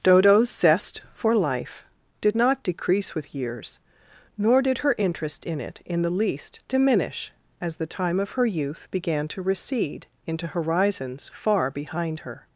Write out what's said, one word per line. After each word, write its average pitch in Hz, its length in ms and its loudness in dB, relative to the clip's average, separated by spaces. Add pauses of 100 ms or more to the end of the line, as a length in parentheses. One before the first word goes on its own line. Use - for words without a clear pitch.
Dodo's 202 460 6
zest - 540 2 (100)
for 226 220 0
life 139 480 -2 (380)
did 214 160 2
not 247 280 2
decrease 190 520 -2
with 151 200 -6
years, 120 460 -6 (560)
nor 240 260 4
did 254 160 0
her 285 180 0
interest 170 480 -2
in 160 140 -4
it 104 260 -8
in 170 180 -2
the 170 80 0
least 180 580 -4
diminish 262 640 0 (280)
as 170 160 -6
the 160 100 -4
time 180 340 -2
of 202 120 -4
her 247 140 0
youth 156 460 -4
began 156 360 -2
to - 140 -8
recede 185 640 -2 (180)
into 165 220 -4
horizons 160 880 -2
far 185 340 0
behind 156 520 -4
her. 123 240 -12 (120)